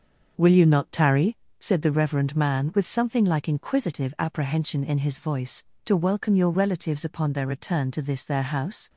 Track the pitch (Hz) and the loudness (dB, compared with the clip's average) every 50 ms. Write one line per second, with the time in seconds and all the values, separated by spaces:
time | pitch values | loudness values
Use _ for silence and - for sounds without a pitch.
0 | _ _ _ _ _ _ _ - 170 175 180 180 170 160 151 143 139 _ - - | _ _ _ _ _ _ _ 2 4 6 8 8 8 8 6 4 2 _ 0 2
1 | 160 143 135 139 156 214 233 _ _ - - _ - - 190 160 151 156 143 156 | 2 4 4 4 2 0 -2 _ _ -20 -18 _ -2 -2 -2 0 0 0 0 2
2 | 156 147 151 143 143 139 147 151 151 143 135 131 139 156 - 208 185 - - 240 | 0 0 0 0 -2 0 0 0 0 0 0 -2 -2 0 -2 -2 -2 0 -2 -2
3 | 240 233 - 247 214 180 165 151 - - 147 143 - - - 277 - 170 - - | -2 0 0 0 2 2 2 0 0 -2 -4 -4 -4 -2 -2 -2 -2 -2 -4 -4
4 | 135 131 139 - 165 160 - - 139 135 147 160 151 - - 143 139 156 147 143 | -4 -4 -4 -4 -6 -4 -2 -4 -4 -2 -2 -2 -2 -2 -4 -4 -2 0 -2 0
5 | 139 147 135 - - 156 147 131 127 127 - - - - - - _ - 208 170 | 0 -2 -4 -4 -4 -4 -4 -4 -4 -4 -6 -8 -8 -12 -20 -18 _ -2 0 0
6 | 165 185 202 208 - 214 202 185 180 175 165 185 196 202 190 170 - 160 151 147 | 2 0 -2 -2 0 2 2 2 2 2 2 0 0 0 -2 -4 -4 -4 -4 -4
7 | - 160 - - 160 147 139 143 135 131 139 - - - 180 156 135 131 - 160 | -4 -8 -4 -2 -2 -2 -2 -2 -4 -4 -6 -8 -4 -2 -2 0 0 -2 -4 -4
8 | 139 139 139 131 - - 147 135 131 131 151 139 135 185 214 - - - _ | -4 -4 -4 -4 -4 -4 -2 -2 -2 -2 -4 -4 -4 -4 -6 -8 -10 -12 _